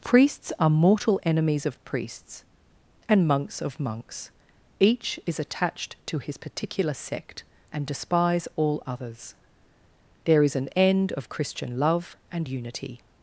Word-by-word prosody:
Priests 265 +4 +5
are 155 - +5
mortal 190 +6 +5
enemies 160 -3 +2
of - - -4
priests, - - -7 0.6
and 200 -7 +5
monks 140 -1 0
of 140 +3 -5
monks. 120 -5 -7 0.5
Each 225 +4 +3
is - - -3
attached - - -3
to - - -2
his - - -8
particular 165 -7 -3
sect, 130 - -7 0.3
and 150 -2 -5
despise 175 +4 +1
all 150 -2 0
others. 125 -2 -9 0.9
There 155 -2 +7
is 145 -1 +2
an 135 0 -1
end 190 +1 +4
of 135 -4 -7
Christian 130 -4 -5
love 165 +4 +1
and 165 -5 -4
unity." 125 0 -8
155 Hz, 135 wpm, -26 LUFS, 135-180 Hz, 0.9 s, There